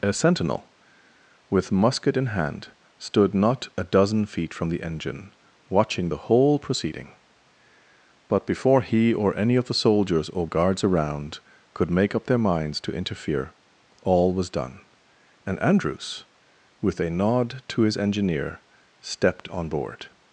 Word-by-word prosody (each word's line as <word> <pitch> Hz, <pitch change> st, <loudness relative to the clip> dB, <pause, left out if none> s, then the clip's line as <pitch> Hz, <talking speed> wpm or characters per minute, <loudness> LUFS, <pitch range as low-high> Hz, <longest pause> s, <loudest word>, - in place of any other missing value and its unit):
A 100 Hz, 0 st, +2 dB
sentinel, 165 Hz, -, +1 dB, 0.8 s
with 95 Hz, -1 st, +1 dB
musket 130 Hz, +7 st, +2 dB
in 130 Hz, +1 st, +1 dB
hand, 75 Hz, -5 st, -4 dB, 0.3 s
stood 100 Hz, -1 st, +2 dB
not 110 Hz, +7 st, +2 dB
a -, -, -2 dB
dozen 105 Hz, +2 st, +3 dB
feet 85 Hz, -6 st, -6 dB
from 85 Hz, -, -4 dB
the 85 Hz, -, -3 dB
engine, 80 Hz, -2 st, -8 dB, 0.3 s
watching 90 Hz, -2 st, +1 dB
the -, -, -6 dB
whole 135 Hz, +6 st, +6 dB
proceeding; 130 Hz, -, -5 dB, 1.1 s
but -, -, +1 dB
before 130 Hz, 0 st, +4 dB
he 115 Hz, 0 st, +3 dB
or 100 Hz, -3 st, +1 dB
any 120 Hz, +5 st, +2 dB
of 125 Hz, -, +2 dB
the 120 Hz, -, -4 dB
soldiers 100 Hz, -9 st, +3 dB
or 85 Hz, -1 st, -3 dB
guards 95 Hz, +6 st, +1 dB
around 75 Hz, -5 st, -1 dB, 0.3 s
could -, -, -1 dB
make 95 Hz, +5 st, +2 dB
up 115 Hz, -, -2 dB
their 125 Hz, -2 st, +2 dB
minds 80 Hz, -9 st, 0 dB
to -, -, -6 dB
interfere -, -, -5 dB, 0.5 s
all 90 Hz, 0 st, +3 dB
was 90 Hz, -1 st, -2 dB
done, 65 Hz, -7 st, -7 dB, 0.6 s
and -, -, -4 dB
Andrews, -, -, 0 dB, 0.6 s
with -, -, -1 dB
a 85 Hz, -, 0 dB
nod 120 Hz, +8 st, 0 dB
to 120 Hz, -, -2 dB
his 110 Hz, -1 st, +3 dB
engineer, 100 Hz, -7 st, -1 dB, 0.4 s
stepped -, -, -1 dB
on 85 Hz, -3 st, -6 dB
board. -, -, -6 dB
100 Hz, 150 wpm, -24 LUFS, 85-115 Hz, 1.1 s, whole